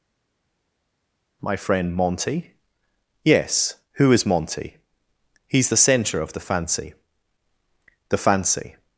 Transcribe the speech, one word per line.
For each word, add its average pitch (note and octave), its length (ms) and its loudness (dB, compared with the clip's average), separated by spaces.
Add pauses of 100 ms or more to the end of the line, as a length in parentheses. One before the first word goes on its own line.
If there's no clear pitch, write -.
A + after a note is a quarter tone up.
(1400)
"My G2 140 -4
friend F2+ 380 -2
Monty?" F#2 580 -4 (720)
"Yes; - 520 2 (160)
who C3+ 200 4
is A2 140 4
Monty?" D#2 500 -4 (720)
"He's C3 240 0
the A2+ 80 0
centre A#2+ 420 2
of D#2 140 -6
the - 80 -10
Fancy." D#2+ 540 -4 (1120)
"The G2+ 80 2
Fancy!" - 580 0 (220)